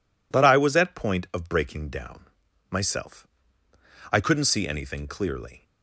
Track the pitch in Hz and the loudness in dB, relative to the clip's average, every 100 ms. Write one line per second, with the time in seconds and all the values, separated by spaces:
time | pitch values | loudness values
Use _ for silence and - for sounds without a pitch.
0 | _ _ _ 127 139 135 143 156 180 - | _ _ _ 4 6 6 4 2 0 -2
1 | 110 95 90 87 82 85 73 78 73 67 | -2 -2 -2 -8 0 0 0 -6 -8 -8
2 | 62 - - _ _ _ _ 92 101 - | -12 -18 -20 _ _ _ _ -4 -4 -6
3 | - - _ _ _ _ _ _ _ - | -10 -20 _ _ _ _ _ _ _ -20
4 | - 107 - 147 143 107 85 76 71 71 | -2 0 2 0 0 -2 -4 -6 -8 -10
5 | 73 - 95 64 58 62 _ _ | -10 -4 -4 -4 -12 -20 _ _